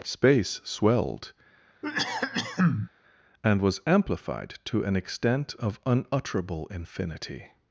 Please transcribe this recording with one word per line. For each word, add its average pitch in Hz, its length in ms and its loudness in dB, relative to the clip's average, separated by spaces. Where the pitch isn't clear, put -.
Space - 600 2
swelled, 95 680 0
and 101 180 4
was 98 240 2
amplified 90 680 0
to - 180 0
an 95 120 0
extent 123 600 -2
of 107 300 -4
unutterable 98 800 -2
infinity. 82 840 -8